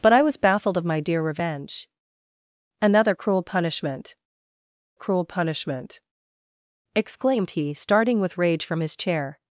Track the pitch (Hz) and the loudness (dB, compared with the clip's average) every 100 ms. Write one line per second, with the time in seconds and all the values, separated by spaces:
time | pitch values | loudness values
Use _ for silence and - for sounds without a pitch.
0 | 220 240 302 - 196 202 208 180 170 156 | 6 6 4 2 2 2 0 -2 -2 -2
1 | 151 165 160 151 170 143 139 - - _ | 0 0 -2 -2 -6 -6 -10 -12 -14 _
2 | _ _ _ _ _ _ _ _ 208 208 | _ _ _ _ _ _ _ _ 4 4
3 | 220 185 - 190 180 185 170 - 156 131 | 4 0 0 0 0 -2 -2 -2 -6 -8
4 | - - _ _ _ _ _ _ _ _ | -12 -20 _ _ _ _ _ _ _ _
5 | - 185 170 185 165 151 - 131 - - | -2 -2 0 -2 -2 -2 -6 -8 -10 -18
6 | _ _ _ _ _ _ _ _ _ 214 | _ _ _ _ _ _ _ _ _ -4
7 | 214 - 262 254 180 - 147 147 - 208 | -4 -2 0 0 0 -4 -4 -6 0 2
8 | 226 226 185 - 175 165 - 165 156 - | 4 2 0 0 0 0 -2 -4 -4 -4
9 | 196 165 139 147 _ | -2 -2 -4 -10 _